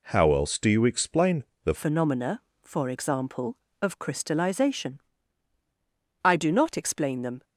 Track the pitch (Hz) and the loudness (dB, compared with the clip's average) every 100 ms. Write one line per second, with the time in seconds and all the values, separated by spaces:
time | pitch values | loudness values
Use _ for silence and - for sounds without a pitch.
0 | - 104 78 71 71 - 110 107 120 - | 0 4 4 4 0 0 2 4 2 0
1 | - 160 185 165 - _ - - 160 156 | -2 2 2 0 -6 _ -4 -2 0 0
2 | 156 127 123 214 _ _ - 170 131 127 | 0 0 -2 -6 _ _ -8 -4 -4 -4
3 | - 135 131 - 127 - _ _ 196 - | -2 -2 -4 -6 -6 -8 _ _ -6 -4
4 | - 143 - 165 180 196 277 262 - 135 | -8 -8 -4 -2 -2 0 0 0 -10 -12
5 | _ _ _ _ _ _ _ _ _ _ | _ _ _ _ _ _ _ _ _ _
6 | _ _ 185 175 156 196 320 - - - | _ _ 2 2 2 2 2 -2 -8 -4
7 | 143 127 123 123 _ | -4 -2 -6 -8 _